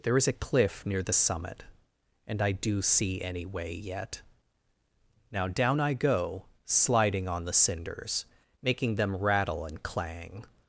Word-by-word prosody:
There 120 +2 +1
is 135 +1 +5
a 135 - +1
cliff 120 - -1
near 95 -2 -3
the - - -3
summit - - +2 0.7
and 105 -1 -3
I 100 - +1
do 100 +1 -3
see 95 -2 +4
any 90 -1 -7
way 85 -2 -9
yet. 95 +1 -10 1.1
Now 95 -3 -3
down 130 +9 0
I 145 -1 0
go, 130 -7 -2 0.2
sliding 105 -6 +4
on 85 -1 -6
the 90 - -6
cinders, 85 -1 +3 0.4
making 125 -3 -1
them 100 -3 -1
rattle 100 0 -1
and - - -13
clang. 85 0 -9
100 Hz, 150 wpm, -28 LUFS, 90-115 Hz, 1.1 s, is